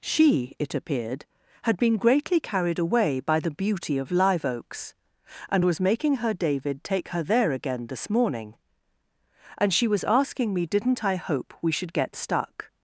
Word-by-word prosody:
She, 280 - +3
it 150 - -4
appeared, 130 -4 -4 0.4
had 225 -5 +1
been 230 +2 +3
greatly 285 - +3
carried 180 - -1
away 170 - +2
by 155 +4 +1
the 165 +1 -3
beauty 185 -3 -2
of 135 +3 -5
Live 185 -1 +3
Oaks, 120 -2 -6 0.5
and 190 -2 +2
was 175 -3 +2
making 230 +10 +2
her 230 -3 -1
David 145 -5 -2
take 190 -3 -3
her 170 -1 -2
there 215 +1 +2
again 130 -3 -4
this 130 - -6
morning; 125 - -1 1.0
and 205 -1 +2
she 235 +7 +4
was 205 -4 +1
asking 245 -4 +1
me 175 -2 0
didn't 215 +7 0
I 195 -2 +2
hope 155 -7 -4
we 165 - +2
should 170 +2 -3
get - - -2
stuck? - - -4
180 Hz, 175 wpm, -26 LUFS, 145-220 Hz, 1.0 s, she